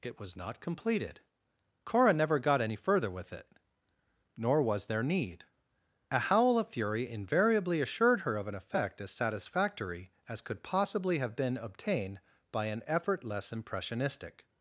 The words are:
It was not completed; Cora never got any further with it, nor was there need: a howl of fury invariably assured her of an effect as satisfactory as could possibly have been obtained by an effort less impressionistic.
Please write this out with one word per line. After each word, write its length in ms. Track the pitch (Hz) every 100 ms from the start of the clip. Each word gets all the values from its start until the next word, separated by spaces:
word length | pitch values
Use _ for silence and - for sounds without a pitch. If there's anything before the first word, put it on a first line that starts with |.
It 160 | 123 -
was 160 | 98
not 260 | 90 90 -
completed; 600 | - 170 226 220 87 - _ _ _ _ _ _
Cora 280 | - 233 247
never 260 | 156 156 151
got 220 | 147 139
any 140 | 110
further 360 | 107 - 196 110
with 200 | 90 90
it, 140 | 78 - _ _ _ _ _ _ _ _ -
nor 240 | 117 151
was 240 | 120 104 -
there 160 | 110
need: 420 | 131 185 101 82 - _ _ _ _ _ _
a 80 | 131
howl 400 | - 208 247 233
of 100 | 190
fury 400 | - 104 110 123
invariably 720 | 113 98 160 220 220 175 165
assured 400 | 131 - 233 233
her 160 | 147 107
of 100 | 101
an 80 |
effect 460 | 98 - 190 101 -
as 100 | 98
satisfactory 1000 | - 113 107 - 180 202 - 95 87 92 _ -
as 140 | 113
could 220 | - 101
possibly 560 | - 190 196 - 180 165
have 160 | 123
been 220 | 110 131 123
obtained 600 | 107 - - 160 95 98 _ _ _
by 160 | 113 107
an 160 | 107 -
effort 360 | 165 - 190
less 280 | 117 104 -
impressionistic. 920 | 113 - 95 - 117 139 - 85 - _ _